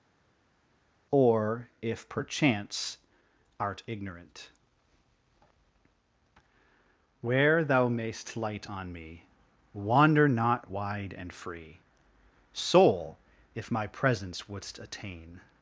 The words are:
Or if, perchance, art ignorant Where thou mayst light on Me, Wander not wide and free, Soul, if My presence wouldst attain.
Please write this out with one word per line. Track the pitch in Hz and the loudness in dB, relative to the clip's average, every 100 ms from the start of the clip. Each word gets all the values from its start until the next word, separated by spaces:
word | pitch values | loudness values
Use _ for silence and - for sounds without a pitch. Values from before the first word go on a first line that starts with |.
| _ _ _ _ _ _ _ _ _ _ _ | _ _ _ _ _ _ _ _ _ _ _
Or | 143 123 110 107 117 120 _ | 4 6 4 0 -4 -10 _
if, | 113 110 - | -8 -8 -8
perchance, | - 139 - 147 104 101 - - - _ _ _ _ _ _ | -8 -6 0 0 0 -6 -10 -10 -12 _ _ _ _ _ _
art | 104 95 - | -6 -6 -10
ignorant | 110 98 85 87 - - _ _ _ _ _ _ _ _ _ _ _ _ _ _ _ _ _ _ _ _ _ _ _ _ _ _ _ | -10 -10 -14 -20 -20 -20 _ _ _ _ _ _ _ _ _ _ _ _ _ _ _ _ _ _ _ _ _ _ _ _ _ _ _
Where | 120 127 147 165 | 0 4 4 4
thou | 147 131 123 | 2 2 2
mayst | 117 113 113 - 117 | 0 -4 -8 -10 -6
light | 110 104 - | -6 -6 -8
on | 98 90 | -10 -10
Me, | 87 80 85 _ _ _ _ _ | -12 -14 -18 _ _ _ _ _
Wander | 104 101 127 151 151 147 | -8 2 6 8 8 6
not | 117 117 120 - | 4 2 0 -2
wide | 95 101 104 98 90 | -8 -6 -6 -8 -10
and | 90 | -14
free, | - 92 85 80 78 _ _ _ _ _ _ _ | -12 -12 -12 -16 -20 _ _ _ _ _ _ _
Soul, | - - 180 180 92 80 - _ _ _ | -10 4 8 8 4 -6 -16 _ _ _
if | 113 - | -14 -4
My | 117 104 | -4 -4
presence | - 135 110 95 87 - | 0 0 0 -4 -12 -12
wouldst | 101 - - | -12 -12 -16
attain. | 110 - 104 87 82 90 - _ | -16 -12 -12 -12 -16 -20 -20 _